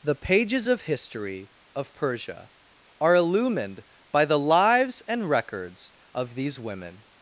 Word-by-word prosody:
The 150 Hz, 0 st, 0 dB
pages 220 Hz, -, +1 dB
of 250 Hz, -3 st, +1 dB
history 105 Hz, -9 st, -6 dB, 0.2 s
of 140 Hz, 0 st, -7 dB
Persia 125 Hz, -6 st, -6 dB, 0.5 s
are 165 Hz, +3 st, +6 dB
illumined 180 Hz, -, +1 dB, 0.3 s
by 150 Hz, +1 st, +4 dB
the 155 Hz, -1 st, +2 dB
lives 220 Hz, -, +4 dB
and 225 Hz, -4 st, -3 dB
records 95 Hz, -9 st, -4 dB, 0.2 s
of 125 Hz, -1 st, -6 dB
these 135 Hz, 0 st, -4 dB
women. 95 Hz, -4 st, -12 dB
145 Hz, 135 wpm, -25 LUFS, -, 0.5 s, are